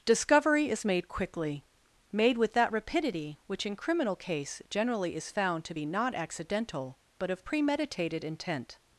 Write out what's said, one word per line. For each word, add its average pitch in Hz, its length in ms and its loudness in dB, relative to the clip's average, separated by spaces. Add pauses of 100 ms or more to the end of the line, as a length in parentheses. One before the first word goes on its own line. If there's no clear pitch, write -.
Discovery 294 640 6
is 214 140 -2
made 185 240 0
quickly; 156 560 -4 (480)
made 226 260 4
with 226 160 2
that 240 200 4
rapidity 214 640 -2 (100)
which 196 180 -4
in 202 100 -4
criminal 285 400 0
case - 540 -6
generally 208 440 0
is - 160 -6
found 180 360 -2
to 170 80 -10
be 156 140 -4
not 190 280 -2
accidental, 160 840 -6 (200)
but 185 140 -4
of 180 140 -4
premeditated 285 800 -2
intent. 156 540 -6 (200)